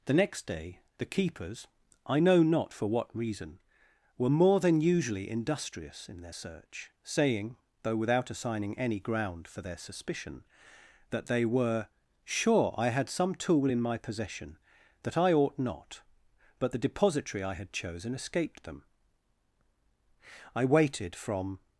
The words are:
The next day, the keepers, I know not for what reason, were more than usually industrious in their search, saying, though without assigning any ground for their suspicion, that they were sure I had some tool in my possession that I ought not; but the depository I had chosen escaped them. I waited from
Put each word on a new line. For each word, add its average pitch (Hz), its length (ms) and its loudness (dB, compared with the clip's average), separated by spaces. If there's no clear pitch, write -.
The 131 80 0
next 190 340 2
day, 87 320 -8
the - 80 -4
keepers, 120 600 -4
I 135 140 2
know 175 220 8
not 160 320 4
for - 160 -4
what 113 260 -2
reason, 104 460 -6
were 123 120 2
more 180 300 6
than 170 200 4
usually 127 480 2
industrious 110 800 -6
in 87 140 -14
their 87 120 -14
search, - 600 -16
saying, 123 540 0
though 113 120 0
without 117 340 2
assigning 107 480 -6
any 117 220 -2
ground 95 480 -4
for - 160 -14
their 87 140 -10
suspicion, - 680 -10
that 110 180 -6
they 120 180 2
were 113 440 0
sure 196 520 2
I 120 120 0
had 127 200 -2
some 185 260 -2
tool 139 360 2
in 120 120 2
my 117 160 -2
possession 98 600 -8
that - 120 -4
I 180 160 4
ought 147 260 4
not; 117 440 -6
but 127 120 0
the 127 140 -2
depository 143 560 0
I 95 120 -4
had 92 180 -10
chosen 92 420 -8
escaped - 500 -6
them. 71 200 -14
I 120 120 0
waited 139 500 2
from 95 440 -4